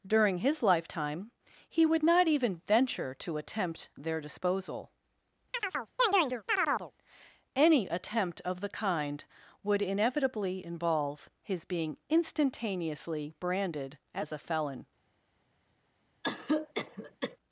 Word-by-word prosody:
During 210 -3 +4
his 275 - +1
lifetime 170 +1 +1 0.4
he 325 -1 +5
would 320 -1 +3
not 345 +2 +7
even 245 - +2
venture 220 - +3
to 165 +1 -5
attempt 165 +2 -4
their 160 +2 -3
disposal, 180 +5 -3 2.6
any 290 - +7
attempt 180 0 -2
of 180 0 -3
the 205 - -3
kind 155 -9 -2 0.4
would 205 0 +2
inevitably 205 -1 +1
involve 160 -4 -2
his 185 -5 -4
being 165 -4 -3
instantaneously 180 - 0
branded 170 -7 -2
as 155 - -4
a 155 - -4
felon. 150 -4 -3
185 Hz, 90 wpm, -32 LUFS, 160-220 Hz, 2.6 s, not